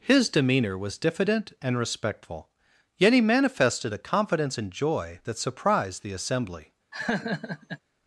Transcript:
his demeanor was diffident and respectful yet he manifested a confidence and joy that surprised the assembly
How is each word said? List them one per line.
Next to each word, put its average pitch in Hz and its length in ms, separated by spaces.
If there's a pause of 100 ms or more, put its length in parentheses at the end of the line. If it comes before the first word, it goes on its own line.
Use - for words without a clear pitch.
his 254 260
demeanor 127 500
was 101 180
diffident 196 640
and 127 160
respectful 107 760 (460)
yet 196 140
he 254 80
manifested 220 760
a 101 80
confidence 165 600
and 101 120
joy 95 520
that 113 160
surprised 135 640
the 101 80
assembly 92 640 (1300)